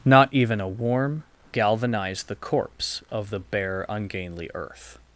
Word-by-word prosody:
Not 135 0 +10
even 120 -5 +3
a 95 - -3
warm, 125 +9 0 0.3
galvanize 110 -4 +1
the - - -6
corpse - - -2
of 105 -2 -5
the 100 - -4
bare 95 0 -3
ungainly 95 -5 -6
earth. - - -11
105 Hz, 140 wpm, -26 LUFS, 95-125 Hz, 0.3 s, Not